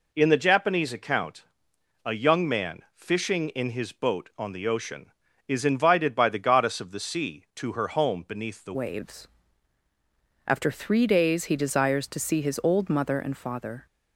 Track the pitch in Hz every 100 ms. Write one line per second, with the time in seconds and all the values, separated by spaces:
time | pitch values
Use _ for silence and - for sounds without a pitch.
0 | _ - 151 151 175 196 196 180 147 117
1 | - 131 80 - _ _ _ _ _ _
2 | 117 110 139 170 165 113 90 80 _ _
3 | - 180 - 180 156 131 123 120 113 -
4 | 131 92 - - 107 92 104 113 - 71
5 | - _ _ _ - 131 143 135 160 180
6 | 151 120 117 107 123 127 117 - 92 101
7 | - 170 123 76 _ - 127 117 104 151
8 | 147 90 85 107 110 - - 95 107 95
9 | - - - _ _ _ _ _ _ _
10 | _ _ _ _ - 131 151 - - 220
11 | 240 185 165 165 - 147 143 139 135 139
12 | - 156 - 160 143 139 165 190 185 147
13 | 139 139 139 135 127 123 113 120 _ _
14 | _